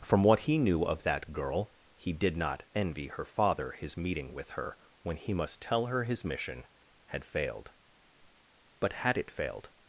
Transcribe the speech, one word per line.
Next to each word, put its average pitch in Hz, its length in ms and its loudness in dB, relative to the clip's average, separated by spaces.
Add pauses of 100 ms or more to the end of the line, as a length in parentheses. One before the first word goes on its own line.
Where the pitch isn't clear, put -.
From 98 220 6
what 107 180 8
he 151 160 2
knew 92 260 4
of 82 200 0
that 76 300 -2
girl 76 380 -2 (240)
he - 180 -4
did 85 220 2
not 76 280 -2 (120)
envy 78 320 -2
her - 180 -8
father 95 460 2
his - 240 -8
meeting 80 380 -4
with 67 180 -10
her - 260 -6 (260)
when 85 120 -4
he - 180 -4
must 82 280 -2
tell 117 260 0
her 123 160 -2
his 117 220 -2
mission 65 400 -6 (400)
had - 180 -6
failed. 62 480 -4 (1080)
But 98 140 2
had 123 240 0
it - 120 -4
failed? - 400 -6 (180)